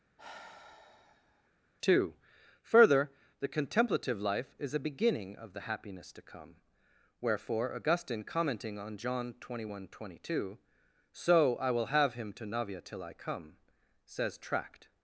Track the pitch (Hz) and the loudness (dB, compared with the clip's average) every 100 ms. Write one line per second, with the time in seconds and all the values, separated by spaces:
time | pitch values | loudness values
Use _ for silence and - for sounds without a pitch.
0 | _ _ - - - - - - - - | _ _ -18 -16 -18 -20 -20 -20 -20 -20
1 | _ _ _ _ _ _ _ _ - 165 | _ _ _ _ _ _ _ _ 4 6
2 | 90 - _ - - _ - 226 214 139 | 4 -4 _ -20 -20 _ 6 8 10 8
3 | 143 _ _ _ 139 156 143 214 240 170 | 4 _ _ _ -4 -2 0 2 2 0
4 | - 104 104 104 - - 135 147 151 139 | 0 -2 0 -2 -4 -8 -4 -2 -4 0
5 | 226 139 95 101 107 98 117 110 104 92 | 0 0 -6 -10 -12 -10 -6 -6 -6 -12
6 | - - - 90 78 82 _ _ _ _ | -12 -16 -14 -16 -16 -20 _ _ _ _
7 | _ _ 120 104 - 113 123 120 147 175 | _ _ 0 0 0 -2 -2 -2 0 0
8 | - 110 - 165 165 110 110 104 104 104 | 0 -6 -2 -2 -2 -2 -6 -6 -8 -6
9 | 120 127 123 120 - 120 107 101 95 - | -4 -4 -6 -10 -10 -8 -6 -8 -10 -12
10 | 104 85 - 160 98 107 _ _ _ _ | -12 -12 -4 -2 -2 -8 _ _ _ _
11 | _ - - 170 143 120 131 120 110 147 | _ -6 4 6 6 2 0 0 2 2
12 | 139 120 107 - 110 117 104 92 - 101 | 2 0 -8 -8 -6 -4 -4 -8 -8 -10
13 | 85 - - 117 78 - _ _ _ _ | -10 -8 -8 -8 -10 -20 _ _ _ _
14 | _ - 113 - - 123 - - - _ | _ -4 -4 -4 -4 -4 -4 -20 -20 _